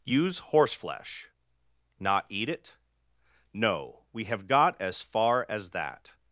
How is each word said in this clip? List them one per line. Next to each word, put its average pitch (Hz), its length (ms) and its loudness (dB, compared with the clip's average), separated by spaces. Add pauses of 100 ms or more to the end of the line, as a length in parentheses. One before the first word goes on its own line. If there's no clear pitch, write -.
Use 160 360 0 (120)
horseflesh? - 720 0 (720)
Not 98 300 0
eat 104 200 -4
it? - 260 -10 (760)
No; 95 480 0 (100)
we 113 120 -8
have 98 260 -6
got 143 340 4
as 92 220 -4
far 117 460 2
as 101 220 -6
that. 78 420 -8 (200)